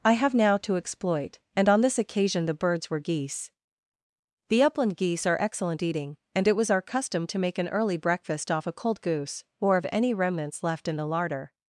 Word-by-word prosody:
I 225 0 +7
have 270 +4 +2
now 210 -4 +6
to 195 -1 -2
exploit, 175 -5 -3 0.2
and 195 +1 +5
on 205 +2 +7
this 255 -1 +3
occasion 195 -5 +1
the 160 -1 -1
birds 175 0 -1
were 155 - -2
geese. 145 -2 -4 1.0
The 230 +5 +6
upland 275 - +2
geese 175 -2 -1
are 170 -1 +4
excellent 180 -6 -2
eating, 155 -4 -3 0.2
and 190 +2 +2
it 210 - +6
was 225 0 +1
our 190 -2 +4
custom 185 -7 -3
to 195 - -5
make 180 -1 -1
an 180 -1 -1
early 200 -2 0
breakfast 170 -2 -2
off 155 -1 -1
a 170 - -3
cold 225 +3 -3
goose, 150 -5 -3 0.2
or 195 -2 +4
of 185 +1 0
any 240 +3 +2
remnants 175 -6 -2
left 165 0 -3
in 160 - -1
the 150 0 -4
larder. 160 -4 -3
180 Hz, 210 wpm, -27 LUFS, 165-210 Hz, 1.0 s, I